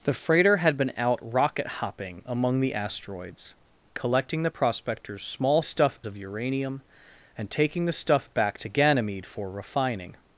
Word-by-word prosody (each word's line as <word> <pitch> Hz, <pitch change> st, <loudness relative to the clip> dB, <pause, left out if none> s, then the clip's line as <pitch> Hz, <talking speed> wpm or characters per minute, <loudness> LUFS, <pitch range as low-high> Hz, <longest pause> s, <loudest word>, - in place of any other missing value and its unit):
The 145 Hz, -, +1 dB
freighter 180 Hz, +10 st, +5 dB
had 160 Hz, -6 st, +3 dB
been 135 Hz, -2 st, 0 dB
out 120 Hz, +1 st, +1 dB
rocket 120 Hz, +3 st, 0 dB
hopping 90 Hz, -3 st, -7 dB
among 125 Hz, +1 st, 0 dB
the 130 Hz, 0 st, 0 dB
asteroids, 95 Hz, -3 st, -7 dB, 0.4 s
collecting 130 Hz, +6 st, 0 dB
the 165 Hz, -, +1 dB
prospectors' 115 Hz, -8 st, -3 dB
small 140 Hz, +4 st, +2 dB
stuff 150 Hz, -3 st, +2 dB
of 105 Hz, -2 st, -9 dB
uranium 130 Hz, +7 st, -4 dB, 0.6 s
and 105 Hz, -3 st, -7 dB
taking 150 Hz, +6 st, +1 dB
the 170 Hz, -, +1 dB
stuff 150 Hz, -3 st, +2 dB
back 105 Hz, -1 st, +1 dB
to -, -, -4 dB
Ganymede 120 Hz, -10 st, +3 dB
for 100 Hz, -2 st, -9 dB
refining. 100 Hz, 0 st, -4 dB
130 Hz, 150 wpm, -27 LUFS, 105-145 Hz, 0.6 s, freighter